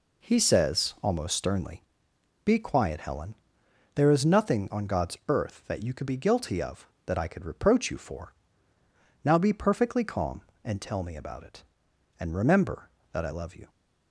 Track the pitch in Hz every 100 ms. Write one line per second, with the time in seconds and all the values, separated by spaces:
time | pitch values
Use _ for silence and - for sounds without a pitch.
0 | _ _ - 240 - 101 73 78 - -
1 | 104 85 76 - 92 98 - 80 _ _
2 | _ _ _ _ - 226 220 139 98 76
3 | - 69 85 - _ _ _ _ _ -
4 | 143 143 156 196 226 117 98 104 101 92
5 | 87 - - 135 78 - - 80 120 131
6 | 135 131 190 240 - 92 65 - - _
7 | - 87 80 - 85 - 196 254 - -
8 | - 67 - _ _ _ _ _ _ _
9 | _ _ 139 165 208 208 202 202 240 240
10 | 214 - 76 92 _ _ 110 98 - 101
11 | 87 78 - 62 - - _ _ _ _
12 | _ _ 82 87 120 196 160 - - _
13 | _ - 80 82 85 - - _ _ _
14 | _